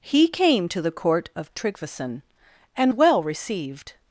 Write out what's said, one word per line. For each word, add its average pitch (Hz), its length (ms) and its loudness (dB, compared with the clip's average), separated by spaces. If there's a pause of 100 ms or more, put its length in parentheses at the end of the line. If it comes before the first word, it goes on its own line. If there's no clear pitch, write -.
He 311 240 4
came 311 420 2
to 185 120 -4
the 165 100 0
court 165 440 0
of - 180 -10
Tryggvason, 135 680 -8 (520)
and 254 200 2
well 269 280 4
received. 151 720 -8 (160)